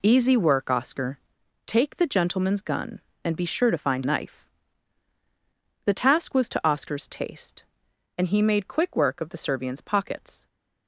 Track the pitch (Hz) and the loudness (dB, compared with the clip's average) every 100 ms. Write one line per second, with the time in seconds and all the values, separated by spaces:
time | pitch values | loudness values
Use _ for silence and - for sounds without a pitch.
0 | 208 254 240 254 165 135 - 123 - - | 4 4 4 4 4 2 2 -2 -2 -6
1 | 131 139 _ _ _ _ - 226 285 - | -6 -6 _ _ _ _ -2 0 0 -2
2 | 330 190 175 185 185 202 - 143 - - | 0 0 0 0 0 -2 -2 -4 -6 -12
3 | _ _ 170 160 175 - 247 175 143 131 | _ _ -6 -4 -4 0 2 2 0 -2
4 | 151 151 - _ _ _ _ _ _ _ | 0 -2 -4 _ _ _ _ _ _ _
5 | _ _ _ _ _ _ _ _ - 196 | _ _ _ _ _ _ _ _ -2 2
6 | 254 320 - 262 247 - 160 151 - 143 | 2 2 2 -2 0 0 0 0 -4 -8
7 | - - - 156 - - _ _ _ _ | -8 -8 -8 -8 -20 -20 _ _ _ _
8 | _ - 180 208 214 208 - - 349 - | _ -4 0 2 2 0 0 -2 0 2
9 | 139 - 160 160 - 131 127 131 - 202 | 0 0 -8 -6 -4 -4 -4 -8 -2 -2
10 | - - - - _ _ _ _ | -2 -10 -10 -20 _ _ _ _